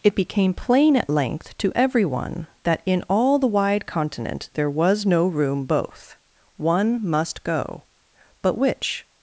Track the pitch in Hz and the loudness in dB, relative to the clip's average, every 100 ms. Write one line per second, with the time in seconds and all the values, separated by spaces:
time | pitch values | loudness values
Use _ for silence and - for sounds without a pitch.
0 | 208 - 185 - 190 180 - 254 311 269 | 2 0 -2 0 0 0 0 4 4 4
1 | - 151 131 - - - 196 - 262 254 | 2 0 -2 -4 -10 -4 -2 0 0 2
2 | 175 127 - - 156 _ 170 165 - 185 | 0 -2 -4 -8 -12 _ -4 -2 0 -2
3 | - 202 254 285 262 202 196 208 - 165 | 0 0 2 2 2 0 0 -2 -4 -4
4 | 151 - 117 143 - - 147 143 175 208 | -4 -4 -6 -6 -8 -2 -2 2 2 2
5 | 202 170 180 156 139 139 131 147 - - | 2 2 2 0 0 -2 0 -2 -2 -12
6 | - - _ _ _ - 156 175 214 240 | -20 -20 _ _ _ -4 0 2 0 0
7 | 202 156 165 - - 156 - - _ _ | 0 0 -2 -6 -4 -4 -4 -10 _ _
8 | _ _ _ _ 185 - 262 - - - | _ _ _ _ -2 2 0 0 -6 -8
9 | - _ | -12 _